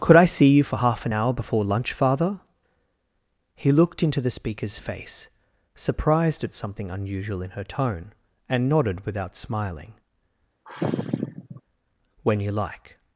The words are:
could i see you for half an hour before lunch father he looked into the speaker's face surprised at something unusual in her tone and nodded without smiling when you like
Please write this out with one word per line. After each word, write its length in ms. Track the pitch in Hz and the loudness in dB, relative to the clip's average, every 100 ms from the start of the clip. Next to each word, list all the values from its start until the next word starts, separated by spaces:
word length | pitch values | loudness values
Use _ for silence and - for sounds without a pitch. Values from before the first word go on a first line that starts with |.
could 140 | - | 10
i 100 | 165 | 8
see 220 | 180 - 139 | 8 6 6
you 160 | 143 | 6
for 140 | 139 | 4
half 300 | 107 120 110 117 | 0 0 0 -2
an 80 | |
hour 200 | 107 117 | 0 0
before 320 | 123 - 113 | -2 -2 -2
lunch 300 | 101 104 123 | 0 0 -2
father 460 | - 131 135 170 196 _ _ _ _ _ _ _ _ _ _ _ | 0 0 2 -2 -4 _ _ _ _ _ _ _ _ _ _ _
he 180 | _ 139 | _ 2
looked 300 | 143 170 - | 4 4 2
into 180 | 156 143 | 0 0
the 100 | 123 | -2
speaker's 460 | - 120 107 104 - | -4 -6 -6 -8 -8
face 520 | - 92 - - - _ _ _ _ | -10 -10 -10 -12 -12 _ _ _ _
surprised 720 | - - - 156 156 165 - | -6 -4 -2 2 2 2 0
at 80 | 117 | -4
something 380 | - 107 98 98 | -4 -6 -8 -8
unusual 500 | 92 98 95 104 95 | -6 -6 -6 -4 -6
in 160 | 92 101 | -8 -10
her 80 | |
tone 480 | 95 - 131 90 82 _ _ _ - | -8 -4 -4 -4 -10 _ _ _ -4
and 220 | 127 127 | 0 2
nodded 380 | 156 113 90 107 | 2 0 -4 -6
without 280 | 98 92 | -6 -6
smiling 600 | - - 110 101 78 92 - _ _ _ _ _ _ - - - - - - - - - - _ _ _ _ _ _ | -8 -6 -4 -4 -8 -14 -20 _ _ _ _ _ _ -20 -6 -4 -2 -4 -6 -6 -10 -18 -20 _ _ _ _ _ _
when 160 | 120 107 | -2 0
you 120 | 101 | -2
like 460 | 104 95 - - _ _ | -4 -4 -8 -20 _ _